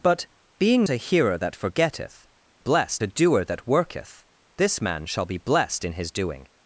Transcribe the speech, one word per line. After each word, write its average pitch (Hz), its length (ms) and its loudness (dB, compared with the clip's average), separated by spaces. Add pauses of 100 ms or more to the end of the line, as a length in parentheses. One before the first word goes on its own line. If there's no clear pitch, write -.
But... 175 260 0 (320)
being 226 300 4
a 131 80 0
hearer 117 420 2
that 90 180 -4
forgetteth, - 720 -4 (300)
blessed 131 460 0
a 107 40 0
doer 127 380 2
that - 240 -6
worketh, - 560 -2 (320)
this 196 240 0
man 82 260 -4
shall 92 200 -4
be 92 120 -6
blessed - 460 -2
in 85 80 -4
his 85 180 -6
doing." 78 380 -6 (160)